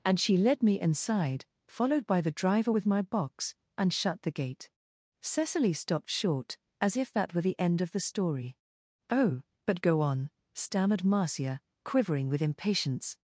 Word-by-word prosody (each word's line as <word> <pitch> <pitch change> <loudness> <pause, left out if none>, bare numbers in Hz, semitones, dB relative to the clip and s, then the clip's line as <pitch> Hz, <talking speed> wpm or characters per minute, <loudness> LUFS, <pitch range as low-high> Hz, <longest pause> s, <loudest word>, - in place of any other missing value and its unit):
And 190 -1 +3
she 195 0 +5
led 240 +8 +4
me 205 -3 +5
inside, 160 -3 0 0.2
followed 265 +3 0
by 190 -3 +3
the 165 -1 -1
driver 200 +8 +2
with 215 -3 +2
my 200 0 +4
box, 190 - -3 0.2
and 190 -3 +2
shut 195 -2 -1
the 165 - -2
gate." 135 -4 -7 0.5
Cecily 310 - +1
stopped 155 +1 -3
short, 155 - -1 0.2
as 200 +4 +2
if 265 -1 -1
that 195 -5 -1
were 170 - +2
the 185 +1 -1
end 175 -1 +2
of 180 -2 -2
the 200 - -2
story. 140 - -3 0.5
"Oh, 230 - +2 0.2
but 195 -4 0
go 160 -3 +4
on!" 140 -1 -1 0.2
stammered 195 -1 0
Marcia, 150 -9 +1 0.2
quivering 160 - +1
with 145 +3 -1
impatience. 150 -3 -1
185 Hz, 165 wpm, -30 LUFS, 150-210 Hz, 0.5 s, she